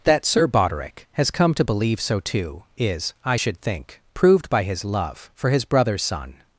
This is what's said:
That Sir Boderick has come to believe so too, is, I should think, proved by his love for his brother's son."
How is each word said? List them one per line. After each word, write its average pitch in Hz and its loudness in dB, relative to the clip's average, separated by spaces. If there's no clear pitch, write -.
That 151 2
Sir - 2
Boderick 87 -2
has - 0
come 170 2
to 156 0
believe 110 0
so 104 -2
too, 87 -6
is, 95 -4
I 127 -2
should 113 -4
think, - -8
proved 185 4
by 110 2
his 92 -6
love 98 -6
for 131 -2
his 135 0
brother's 120 0
son." 65 -6